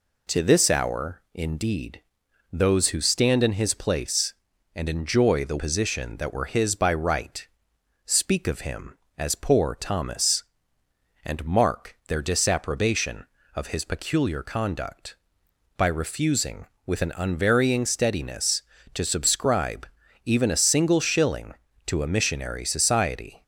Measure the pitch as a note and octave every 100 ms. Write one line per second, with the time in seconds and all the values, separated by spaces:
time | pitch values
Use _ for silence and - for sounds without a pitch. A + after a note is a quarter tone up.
0 | _ _ - F2 E2+ F3 - D2 B1+ A#1+
1 | D2+ E2+ _ - D#2+ D#2 A2+ F#2+ A#1+ -
2 | _ _ _ _ _ E2+ F#2+ F#2+ - D#2+
3 | - - B2 B2+ A#2 G2+ G#2+ - - D#2+
4 | B1+ - - _ _ _ _ - D#2+ D#2+
5 | D#2 A#2+ A#2+ D#2 C#2 D2 D#2 F2 A2 -
6 | A#1+ A1 D2+ C2 C2+ A#2 A2 G2 F2+ D#2+
7 | E2 D2 - - - _ _ _ _ _
8 | - - - F#3+ - C#2+ - A1+ - -
9 | _ - D2 - - C3 D2 A#1+ - G2
10 | B1+ A1 - - _ _ _ _ _ _
11 | _ _ - D2+ D#2 G2 G#2+ - - _
12 | - D#2+ D2 F2 - E2+ - C#2+ A2 A2
13 | - A1 - _ _ - - E2 - -
14 | - D#3+ B2 D2 - A#2 A2 D2+ - -
15 | - - _ _ _ _ _ - F#2 D#2
16 | D#2+ - D#3 C#3 C2+ G#1 - _ - F2
17 | E2 - F#2+ E2+ G2 A#2+ B2+ B2 A#2+ -
18 | A#2 G2+ B1+ B1 - - _ _ - -
19 | F2+ F2 - - C3 A2+ C2 A1 - _
20 | _ _ - A#2 A#2+ D#2+ - D3 E3 E3
21 | - - C#3+ C2 A1 - _ _ - E2
22 | D2 G#2 - C#2+ B1+ A#1+ A#1 - - A#2
23 | F2 A#1+ A1 -